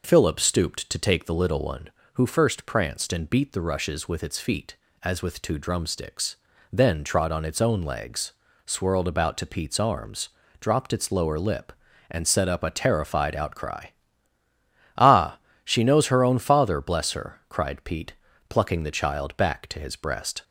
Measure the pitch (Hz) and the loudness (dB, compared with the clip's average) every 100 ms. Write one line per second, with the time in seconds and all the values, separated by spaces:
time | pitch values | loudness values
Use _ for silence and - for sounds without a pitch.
0 | - 170 92 76 - - 82 - - - | 6 6 6 2 2 2 0 -2 -8 -2
1 | 104 87 - 82 87 71 - 65 80 _ | 2 2 2 0 0 0 -4 -8 -12 _
2 | _ - 123 - 143 - - 113 80 - | _ -2 0 4 2 0 -2 0 0 -4
3 | - 87 78 127 143 98 82 69 - 76 | -4 -4 0 0 0 -4 -4 -2 -4 -6
4 | - 92 85 - - 87 - - _ _ | -6 -6 -6 -6 -4 -4 -6 -20 _ _
5 | 95 92 90 - - 78 87 87 80 - | -6 -4 -6 -6 -6 -4 -2 -4 -4 -8
6 | - - - - _ _ _ 98 127 78 | -10 -6 -8 -8 _ _ _ 2 4 2
7 | 71 90 80 80 78 - 113 107 78 60 | 0 0 0 -2 -4 0 0 2 -2 -6
8 | 57 57 - _ _ _ - - 92 95 | -8 -8 -8 _ _ _ -10 -2 0 2
9 | 87 85 80 - - - 76 - 110 67 | 0 0 -2 -2 -8 -6 -4 -2 -2 -2
10 | 53 101 - _ _ _ 110 117 - 113 | -8 -10 -12 _ _ _ -2 -2 0 -4
11 | - 95 80 76 101 73 - - _ _ | -2 0 0 0 -2 -4 -8 -20 _ _
12 | _ 82 80 - 92 87 80 - 139 85 | _ -4 0 2 2 0 -4 -2 0 0
13 | 73 76 73 73 73 - - - 73 _ | 0 -2 -2 -2 -6 -8 -10 -10 -14 _
14 | _ _ _ _ _ _ _ _ _ - | _ _ _ _ _ _ _ _ _ 6
15 | 131 113 78 - _ _ - - 117 147 | 8 8 4 -8 _ _ -2 2 6 4
16 | 143 127 127 127 - 143 120 76 69 82 | 4 4 4 2 4 4 4 0 0 -2
17 | - - - - _ - 69 - - 80 | -2 -6 -10 -14 _ -4 -4 -6 -6 -6
18 | 78 - _ _ _ 117 101 85 76 - | -6 -16 _ _ _ 0 2 -2 -2 -2
19 | 73 71 71 - 95 - - - 73 - | -2 -2 -6 0 0 0 -8 -10 -10 -6
20 | 76 65 - - _ | -6 -4 -6 -10 _